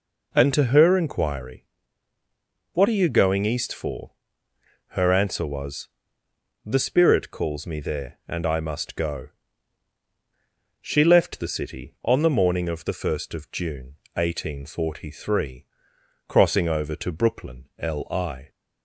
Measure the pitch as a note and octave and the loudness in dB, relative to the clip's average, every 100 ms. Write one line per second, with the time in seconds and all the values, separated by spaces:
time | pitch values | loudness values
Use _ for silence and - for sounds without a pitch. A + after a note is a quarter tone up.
0 | _ _ _ - C#3 D3 B2 C#3 E3+ F#3 | _ _ _ 2 4 4 4 6 6 4
1 | D#3+ - D#2 C#2+ B1+ B1+ _ _ _ _ | 0 -2 -2 -2 -8 -14 _ _ _ _
2 | _ _ _ _ _ _ _ - G3+ G#3+ | _ _ _ _ _ _ _ 2 2 4
3 | F3 A2+ F#2+ G2 G#2 A#2+ - - D2 B1+ | 4 6 4 4 2 -2 -4 -6 -6 -6
4 | - _ _ _ _ _ _ _ _ - | -10 _ _ _ _ _ _ _ _ 0
5 | F2+ F#2 G2 - D#2 C#2 C#2+ - - _ | 2 2 0 -2 -4 -4 -6 -10 -16 _
6 | _ _ _ _ _ _ A2 C3 - F3 | _ _ _ _ _ _ -2 -2 0 4
7 | F3 E2+ - - E2 D2 - D#2 D2 D2 | 6 4 0 -6 -4 -4 -6 -6 -4 -4
8 | B1+ - - E2+ E2 D#2+ D#2+ D2 - - | -6 -14 -8 -4 -2 -2 -2 -6 -8 -4
9 | D#2 C#2 B1+ _ _ _ _ _ _ _ | -4 -4 -10 _ _ _ _ _ _ _
10 | _ _ _ _ _ _ _ _ - D3+ | _ _ _ _ _ _ _ _ -2 2
11 | D#3+ F3 - - - - C#2+ C2+ B1+ _ | 6 6 4 -8 -8 -6 -8 -10 -14 _
12 | A2 C3 D#3+ B2+ F2+ F2+ F2 E2 - F#2 | 0 2 2 2 2 2 -2 -4 -6 -4
13 | F2 D2+ - D#2+ - - E2+ C#2 C2 C#2 | -2 -4 -6 -10 -10 -6 -6 -6 -12 -18
14 | _ - F2 E2+ E2 C#2+ C2+ - D#2+ D2+ | _ -2 -2 -2 -6 -8 -8 -4 -4 -4
15 | D#2 - - G#2 C#2+ B1+ _ _ _ _ | -12 -12 -2 -2 -2 -10 _ _ _ _
16 | _ _ _ A#2 F#2 G2 E2+ D#2 D2+ D#2 | _ _ _ 4 4 2 0 -2 -4 -4
17 | F2+ D#2+ A2+ - C#2+ B1 A#1+ - E2 D2+ | -6 0 0 0 -14 -14 -20 -6 -4 -4
18 | - F2+ F2 C2 C#2 _ _ _ | -4 -4 -4 -8 -14 _ _ _